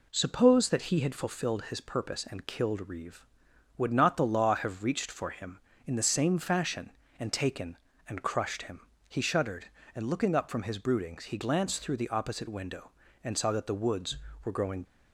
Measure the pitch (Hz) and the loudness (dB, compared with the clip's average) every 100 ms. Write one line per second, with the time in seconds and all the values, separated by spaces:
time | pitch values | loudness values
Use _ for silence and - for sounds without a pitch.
0 | _ - - - 247 254 - 143 - 175 | _ -2 -2 8 10 10 6 0 2 2
1 | 135 - 113 - 123 110 - - - 127 | 2 -2 -6 -2 -2 -2 -4 -10 -4 -6
2 | - 98 - 98 - - 113 104 95 85 | -4 -8 -8 -10 -10 -2 -2 -2 -6 -10
3 | 85 - - _ _ - _ - 123 120 | -12 -16 -20 _ _ -20 _ -2 2 6
4 | 165 - 127 110 110 104 113 92 113 139 | 4 4 2 4 4 4 0 -2 -2 -2
5 | - - 90 - 92 92 _ _ - 120 | -6 -6 -8 -6 -12 -14 _ _ -4 0
6 | - - 156 180 - 180 165 - - - | 2 4 4 2 2 0 0 -6 -10 -18
7 | _ - 117 - 139 - 87 87 _ _ | _ -8 -4 0 0 0 -8 -10 _ _
8 | - 98 - - 104 - - 87 - _ | -10 -6 -2 0 -2 -6 -10 -14 -18 _
9 | _ - - 170 127 87 - - - 123 | _ -2 0 2 0 -6 -14 -20 -12 -6
10 | 113 175 214 156 - 123 98 104 127 120 | -4 0 4 4 2 -4 -4 -4 0 0
11 | 82 85 - 107 113 160 190 - - 127 | 0 -10 -8 -4 0 0 0 -4 -4 -4
12 | 120 110 - - 113 101 92 - - _ | 0 -2 -2 -6 -6 -6 -6 -8 -14 _
13 | - _ - 104 110 107 - 101 117 98 | -20 _ -6 -2 0 0 -2 0 0 0
14 | 90 - - - 117 98 98 95 90 _ | -4 -10 -10 -8 -6 -2 -2 -2 -8 _
15 | _ | _